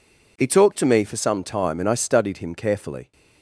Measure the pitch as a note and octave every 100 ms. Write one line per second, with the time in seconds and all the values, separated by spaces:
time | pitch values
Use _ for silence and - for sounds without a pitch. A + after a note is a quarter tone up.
0 | _ _ _ _ C3 F#3+ G3+ - C#3+ A2+
1 | G2+ A2+ A#2 G#2 F2+ G#2+ F2+ D#2+ G2 A#2
2 | - A#2+ G2+ F#2 F2 E2+ A2 G2+ - C2
3 | B1 _ _ _